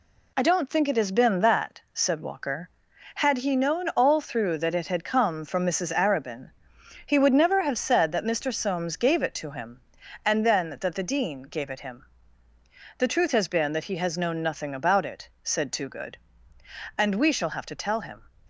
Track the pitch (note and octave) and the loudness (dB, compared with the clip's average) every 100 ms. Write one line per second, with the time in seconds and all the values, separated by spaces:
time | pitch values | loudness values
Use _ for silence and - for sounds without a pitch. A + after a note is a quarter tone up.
0 | _ _ _ - C4+ F#4 C#4 D#4+ C#4+ A#3 | _ _ _ 0 4 4 2 0 2 2
1 | G3 G3 A#3+ F#3 A3 E3+ F#2 - _ - | 2 4 4 4 4 4 -2 -12 _ -4
2 | - D#3 C#3+ C#3 C#3 C#3+ F3 _ _ _ | -2 -2 -6 -8 -8 -8 -10 _ _ _
3 | - - D4 C4 C4+ C4 C4+ E4 F4+ - | -18 0 0 2 0 2 2 0 -2 2
4 | C4 D4+ - A#3 G3 D#3+ E3 F3 E3 F3+ | 4 4 0 -2 0 0 0 -2 -2 -4
5 | - B3+ G3+ D#3 D#3 F#3 F3+ - E3+ E3 | 0 0 2 -2 -4 0 0 -2 -2 0
6 | G3 F3+ C3 A#2+ - _ _ - - - | 2 0 -2 -12 -14 _ _ -20 -20 -20
7 | - C#4+ C4+ C4 E4+ G4 D#4 A#3+ - A#3 | 0 4 6 6 4 4 0 -4 2 4
8 | D#3+ F3 A3 A3+ C4+ A3+ G#3 F3+ E3+ - | 4 0 -2 -2 -4 -4 -2 -2 -4 0
9 | B3 D#4+ F#3 - D3+ C#3 A#2 B2 _ _ | 2 2 0 -4 -10 -10 -12 -14 _ _
10 | - - - G#3+ A3 G3+ E3 - F#3 F#3+ | -20 -4 0 2 4 2 0 -4 -4 -4
11 | F3+ C#4+ G3 C3+ C3+ D#3+ C#3 C3 C3 B2 | -4 -2 -2 -6 -8 -6 -6 -8 -10 -12
12 | - _ _ _ _ _ _ - - - | -20 _ _ _ _ _ _ -20 -20 -4
13 | B3+ - F4 A3+ F#3 F3 D3 D#3 E3+ E3+ | -2 0 2 2 2 0 0 -2 -4 -4
14 | F3+ D#3+ F3 E3 D#3+ D3+ D3 C3+ E3 G3 | -2 -2 -2 -2 -4 -4 -8 -2 2 2
15 | C#3+ G2 - _ - - C3+ - C3+ - | 0 -12 -18 _ -6 -4 -4 -4 -8 -8
16 | - - _ - - - - - - - | -12 -14 _ -20 -20 -20 -20 -16 -10 -2
17 | G#3 G3 D#4 C4 E3 D3 - D3+ G3 A3 | 0 2 2 2 -2 -4 -8 -8 -4 -4
18 | D#3 G#2+ - _ | -6 -16 -20 _